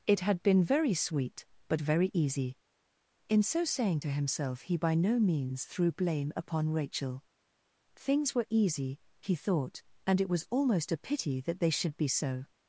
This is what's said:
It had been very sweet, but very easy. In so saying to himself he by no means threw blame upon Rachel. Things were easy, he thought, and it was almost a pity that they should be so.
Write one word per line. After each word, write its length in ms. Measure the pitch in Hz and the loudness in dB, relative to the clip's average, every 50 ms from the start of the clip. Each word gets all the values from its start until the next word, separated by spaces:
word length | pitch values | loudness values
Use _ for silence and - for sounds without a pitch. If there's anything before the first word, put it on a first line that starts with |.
| _ | _
It 140 | - 208 - | 2 2 2
had 200 | 180 202 196 175 | 2 -2 -2 2
been 220 | _ 202 190 190 175 | _ 4 6 6 6
very 320 | 175 262 302 320 269 180 | 4 2 2 2 0 0
sweet, 500 | - - - 160 143 131 123 _ - - _ - - - | -2 -2 -2 -2 -2 -2 -2 _ -12 -20 _ -20 -20 -4
but 140 | _ 160 151 | _ -4 -2
very 320 | 147 151 151 165 185 190 - | 0 2 2 2 2 2 2
easy. 440 | 180 151 139 - 143 131 127 131 _ _ _ _ _ _ _ _ _ _ _ _ _ _ - | 0 0 0 0 -2 -4 -4 -6 _ _ _ _ _ _ _ _ _ _ _ _ _ _ 0
In 120 | 220 214 | 2 2
so 240 | 208 - - 330 349 | 2 2 0 -2 -2
saying 360 | - - - 240 196 165 147 | -2 -2 -2 0 0 0 0
to 120 | 143 147 | -2 -2
himself 520 | 139 147 143 139 - - 143 131 127 - | -2 -2 -2 -2 -2 -4 -4 -4 -4 -6
he 140 | - - 180 | -4 -4 -2
by 180 | 160 - 165 160 | 0 0 2 2
no 240 | 165 175 202 240 247 | 2 2 2 2 2
means 460 | 220 190 165 147 131 131 131 131 - | 2 2 2 0 -2 -4 -6 -8 -10
threw 280 | - - - 175 170 | -10 -2 0 0 0
blame 400 | 160 - 185 170 160 147 143 147 - | 2 0 -2 0 0 -2 -2 -4 -4
upon 340 | - - - 160 156 156 156 | -6 -6 -4 -2 -2 0 0
Rachel. 540 | 156 160 147 139 - - 139 131 127 131 _ _ _ _ _ _ _ _ _ _ _ _ _ _ _ | 0 -2 -2 -4 -4 -6 -4 -4 -6 -8 _ _ _ _ _ _ _ _ _ _ _ _ _ _ _
Things 400 | - - - 277 294 302 - - | -8 -2 0 0 0 0 0 -2
were 120 | - - _ | -2 -2 _
easy, 500 | 220 226 214 180 - - 135 131 135 _ _ - _ _ | 2 2 2 2 0 -2 -4 -6 -6 _ _ -20 _ _
he 140 | - - 180 | -2 -2 -2
thought, 480 | - - 214 185 156 131 123 - - _ - - - _ | -2 0 0 0 0 0 -2 -8 -16 _ -20 -20 -8 _
and 160 | 190 190 180 | 0 2 2
it 80 | 190 190 | 2 0
was 200 | 180 165 - _ | 0 -2 -2 _
almost 420 | 240 269 285 262 214 170 - - | -2 0 2 2 2 0 0 -2
a 40 | 165 | -4
pity 440 | - - - 285 - - 151 131 131 | -6 -2 -6 -6 -4 -2 -4 -4 -2
that 200 | 131 - 175 185 | -4 -4 -2 0
they 100 | 170 165 | 0 0
should 260 | 156 - - 160 151 | 0 0 -4 -4 -2
be 120 | - 156 135 | -2 -2 -2
so. 360 | - - 156 135 131 127 135 _ _ _ _ | 0 -2 -2 -4 -4 -6 -8 _ _ _ _